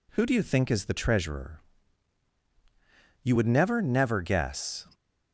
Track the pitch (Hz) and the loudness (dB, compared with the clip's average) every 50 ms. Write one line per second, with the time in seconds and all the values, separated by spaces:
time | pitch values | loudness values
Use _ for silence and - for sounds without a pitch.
0 | _ _ - - 226 247 254 233 170 - - 131 131 - 127 101 - - 95 - | _ _ 0 0 2 2 2 0 0 2 2 2 2 2 0 -2 -2 -6 -6 -2
1 | - - 117 98 80 80 73 69 65 71 80 - _ _ _ _ _ _ _ _ | 0 2 2 2 0 -4 -8 -10 -10 -14 -16 -20 _ _ _ _ _ _ _ _
2 | _ _ _ _ _ _ _ _ _ _ _ _ _ _ _ _ _ _ _ _ | _ _ _ _ _ _ _ _ _ _ _ _ _ _ _ _ _ _ _ _
3 | _ _ _ _ _ 120 123 113 113 113 117 135 175 208 240 233 202 135 120 131 | _ _ _ _ _ 0 2 2 4 4 4 4 4 2 0 -2 -2 0 0 0
4 | 135 117 117 98 85 85 101 87 73 64 67 - - - - - - - _ _ | 0 0 0 -4 0 0 0 0 0 -2 -6 -10 -10 -10 -12 -12 -16 -20 _ _
5 | _ _ _ _ _ _ | _ _ _ _ _ _